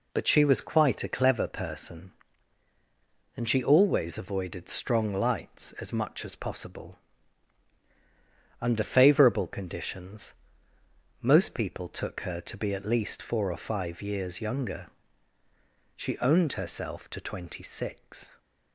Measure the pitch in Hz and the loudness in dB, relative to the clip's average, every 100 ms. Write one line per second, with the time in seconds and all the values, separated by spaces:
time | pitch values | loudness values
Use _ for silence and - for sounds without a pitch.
0 | _ - - 151 147 127 - 160 151 - | _ -2 2 4 6 4 4 4 4 2
1 | - - 131 117 90 - 87 80 - 85 | -4 2 2 4 -2 -4 -6 -6 -8 -10
2 | 90 _ _ _ _ _ _ _ _ _ | -14 _ _ _ _ _ _ _ _ _
3 | _ _ _ - 120 131 127 151 202 110 | _ _ _ -6 0 0 6 6 6 2
4 | 85 - 95 98 92 87 - - - 117 | 0 -6 -4 -4 -2 -6 -4 -4 2 2
5 | 110 98 120 101 - - - - 107 113 | 2 2 0 0 -6 -14 -14 -10 -4 -4
6 | 107 - 101 - 107 - 92 90 85 98 | -4 -6 -12 -6 -6 -6 -10 -10 -14 -16
7 | _ _ _ _ _ _ _ _ _ _ | _ _ _ _ _ _ _ _ _ _
8 | _ _ _ _ _ _ 120 107 107 - | _ _ _ _ _ _ 0 0 2 6
9 | 135 143 131 107 90 - 92 87 - 92 | 8 8 6 6 -4 -6 -6 -8 -8 -10
10 | 92 107 - _ _ _ _ _ _ _ | -12 -14 -16 _ _ _ _ _ _ _
11 | _ _ 120 151 - - 101 - 90 - | _ _ 4 4 4 -4 -4 -4 -8 -6
12 | 101 - 92 87 - 98 104 98 101 117 | -6 -4 -6 -6 -8 -4 -2 -2 0 0
13 | 101 - - 113 98 85 - 104 90 87 | 0 -6 -4 -2 0 -4 -4 -4 -4 -6
14 | 101 101 92 - 107 135 117 82 92 _ | -4 -4 -4 -4 -4 -4 -4 -6 -10 _
15 | _ _ _ _ _ _ _ _ _ - | _ _ _ _ _ _ _ _ _ -8
16 | - - 123 170 165 - 87 - 80 82 | -6 -2 4 4 2 -2 -4 -4 -4 -8
17 | - - - 95 87 - - - 120 - | -8 -10 -6 -8 -8 -10 -8 -4 -6 -8
18 | _ - - - _ _ _ | _ -16 -16 -20 _ _ _